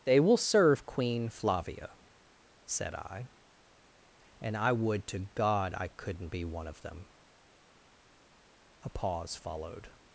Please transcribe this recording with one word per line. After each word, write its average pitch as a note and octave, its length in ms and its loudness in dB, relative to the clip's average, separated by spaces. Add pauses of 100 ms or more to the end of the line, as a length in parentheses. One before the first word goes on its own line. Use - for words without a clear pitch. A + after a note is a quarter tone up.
"They C3 160 8
will G3 180 6
serve F3 480 6
Queen A#2 440 -2
Flavia," - 640 -2 (720)
said - 300 -4
I, B2 340 -10 (1120)
"and A2 160 -4
I A#2 160 2
would A2 360 0
to G2 120 -6 (140)
God G#2 400 0
I F#2 120 -6
couldn't F2+ 420 -10
be F2 160 -4
one E2 220 -8
of D#2 160 -14
them." D#2+ 240 -12 (1800)
A - 60 -10
pause E2+ 460 -4
followed. E2 540 -10 (240)